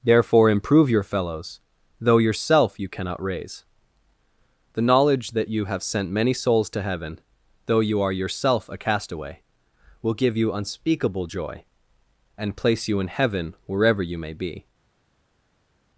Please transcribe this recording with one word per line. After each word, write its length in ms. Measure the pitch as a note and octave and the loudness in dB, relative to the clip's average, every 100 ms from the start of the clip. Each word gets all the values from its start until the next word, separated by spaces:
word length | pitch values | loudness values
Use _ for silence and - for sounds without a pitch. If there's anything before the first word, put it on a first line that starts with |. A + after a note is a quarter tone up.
Therefore 460 | A#2 A#2 - A#2 A2 | 6 4 6 6 6
improve 400 | G#2 - D3+ C#3+ | 4 4 4 6
your 140 | A2 | 2
fellows, 560 | G2 G2+ F2 D#2+ E2+ - _ _ _ _ | 0 -4 -4 -8 -12 -18 _ _ _ _
though 180 | A#2 A#2 | 4 4
yourself 640 | A2 G#2+ - D#3 A2+ - | 4 0 2 4 4 -2
you 100 | G2 | -10
cannot 320 | - F#2 F2+ | -6 -6 -4
raise. 420 | F#2+ F2 D#2 - _ _ _ _ _ _ _ _ _ _ _ | -6 -6 -8 -16 _ _ _ _ _ _ _ _ _ _ _
The 80 | - | -2
knowledge 500 | A#2+ B2+ D3 C3+ - | 4 4 4 0 -2
that 180 | A2+ F#2+ | -4 -2
you 160 | A2 | -4
have 180 | G2 F#2+ | -4 -6
sent 260 | - G#2+ F#2 | -4 -4 -2
many 240 | G2+ A#2+ | 0 0
souls 360 | B2+ - A2+ G#2+ | 0 2 2 0
to 100 | A2 | -4
heaven, 380 | G2 F2+ D#2+ D#2+ _ _ _ _ - | -6 -6 -8 -12 _ _ _ _ -2
though 140 | A2+ | 0
you 200 | G#2+ G#2 | 2 0
are 100 | G2 | 0
yourself 560 | F#2+ F#2+ - C#3 A#2 - | -2 -4 -2 0 0 -4
a 80 | G2 | -6
castaway, 640 | - G#2+ - E2 C#2+ - _ _ _ _ _ _ | -2 -2 -4 -10 -10 -14 _ _ _ _ _ _
will 140 | A2+ | -4
give 220 | A2 B2+ A2 | 0 0 2
you 160 | A2 | 0
unspeakable 760 | G2 G2+ - D#3+ D#3+ A#2 F#2 | -2 -6 -6 -4 0 -2 -4
joy, 380 | F2 F#2 D2+ - _ _ _ _ _ _ _ - | -6 -6 -8 -10 _ _ _ _ _ _ _ -8
and 200 | G#2 - | -8 0
place 300 | A#2+ A2+ - | 0 0 -2
you 140 | G2+ | -2
in 80 | F#2+ | -2
heaven 460 | - C3 G2 D#2+ - - | -2 -2 0 -6 -10 -8
wherever 360 | G2 A2+ G2+ | 2 2 2
you 140 | F2 E2+ | -2 -6
may 160 | D#2+ | -8
be. 360 | D#2+ F2+ - _ _ _ _ _ _ _ _ _ _ _ _ _ | -8 -8 -8 _ _ _ _ _ _ _ _ _ _ _ _ _